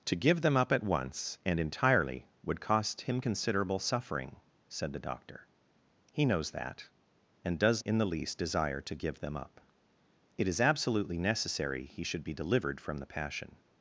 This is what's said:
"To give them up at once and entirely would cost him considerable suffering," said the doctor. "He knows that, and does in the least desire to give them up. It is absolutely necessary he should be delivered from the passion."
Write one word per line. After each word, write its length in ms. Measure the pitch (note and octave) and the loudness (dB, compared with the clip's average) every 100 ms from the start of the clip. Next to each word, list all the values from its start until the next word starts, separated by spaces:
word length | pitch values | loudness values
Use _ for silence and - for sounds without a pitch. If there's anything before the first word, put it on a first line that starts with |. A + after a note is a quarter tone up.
"To 100 | - | 0
give 260 | F2+ A#2+ E3+ | 2 4 4
them 160 | D#3 C3+ | 4 4
up 140 | B2+ | 4
at 120 | C3+ | 2
once 540 | G#2 D#2+ C2 - - - | 4 2 0 -6 -10 -4
and 140 | F#2+ E2 | 0 2
entirely 680 | D#2 - C3 A#2+ C#2 B1+ - _ | 0 2 4 4 4 -4 -12 _
would 160 | E2 D#2+ | -4 -4
cost 420 | - A2 G2+ - | 2 2 2 -6
him 200 | - B2+ | -2 -2
considerable 600 | B2+ G2+ - G2 F#2 F#2+ | 0 -2 0 0 0 -2
suffering," 600 | - A#2+ - C#2+ B1+ - _ _ _ | 0 -4 -2 -6 -6 -14 _ _ _
said 240 | - D#2 | -6 -4
the 120 | C#2+ C#2 | -4 -6
doctor. 420 | B1 - - - _ _ _ _ _ _ | -8 -10 -18 -20 _ _ _ _ _ _
"He 100 | - | 2
knows 280 | C#3+ F2 D2+ | 4 4 0
that, 360 | - B1 - - _ _ _ _ _ | -4 -6 -8 -18 _ _ _ _ _
and 160 | F2+ D#2+ | -2 4
does 240 | G#2+ A2+ | 4 4
in 140 | - A2 | 0 2
the 80 | |
least 320 | G#2 E2 C2+ - | 2 0 -4 -4
desire 440 | E2 F2 D2+ C#2 | -2 0 0 -2
to 140 | - | -6
give 240 | D2 E2 C#2+ | -4 -4 -4
them 160 | D2 | -6
up. 260 | D2 - - _ _ _ _ _ _ _ - | -6 -10 -18 _ _ _ _ _ _ _ -2
It 100 | F#2+ | -2
is 140 | F2 | 4
absolutely 560 | C3 D3 - A2 G2 E2+ | 2 2 0 0 0 0
necessary 680 | F#2 A2+ - - D2 C2 | 0 0 -2 -2 -2 -4
he 180 | C2+ - | -8 -8
should 200 | E2+ E2+ | -6 -6
be 120 | D2+ | -6
delivered 440 | D2+ D#2+ B2 D2 C#2 | -6 0 2 0 -6
from 200 | - D2 | -6 -8
the 80 | - | -8
passion." 500 | - D2 - - D2+ _ _ | -6 -6 -8 -12 -18 _ _